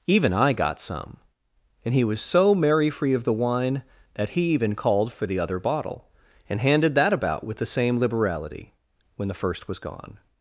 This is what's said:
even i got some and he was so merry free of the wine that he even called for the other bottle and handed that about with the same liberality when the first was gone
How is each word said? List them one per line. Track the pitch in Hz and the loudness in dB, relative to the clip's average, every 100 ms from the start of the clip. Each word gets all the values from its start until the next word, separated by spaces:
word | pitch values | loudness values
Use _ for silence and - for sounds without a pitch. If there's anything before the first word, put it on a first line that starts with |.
| - | 2
even | 202 131 | 2 4
i | 95 135 | 2 2
got | 123 78 78 | 2 -2 -4
some | - 78 - - _ _ _ _ _ _ | -8 -10 -10 -18 _ _ _ _ _ _
and | 113 | 0
he | 131 | 2
was | 117 107 | 2 0
so | - 175 196 | 2 4 4
merry | 196 151 156 151 | 4 4 4 2
free | - 139 | 0 0
of | 127 | 0
the | 117 | 0
wine | 110 120 123 127 135 - _ _ | 0 0 0 0 -2 -6 _ _
that | - 107 | -6 -4
he | 175 170 | 0 0
even | 151 110 | 0 0
called | 104 123 101 113 | 0 2 2 0
for | - | -4
the | 95 95 | -4 -2
other | 85 92 | -2 -2
bottle | 113 151 - - _ _ _ _ _ | -2 -4 -6 -10 _ _ _ _ _
and | 104 | -2
handed | 131 151 156 | 2 4 4
that | 139 175 | 2 2
about | 180 92 78 | 0 -2 -4
with | 110 107 | -6 -6
the | 113 | -4
same | - 123 123 | -2 0 0
liberality | 120 113 101 82 78 - - _ _ _ _ - | 0 0 0 -2 -8 -12 -16 _ _ _ _ -8
when | 98 | -6
the | |
first | 92 95 87 - | -4 -4 -4 -8
was | 92 | -10
gone | - - - 107 _ _ | -10 -12 -16 -20 _ _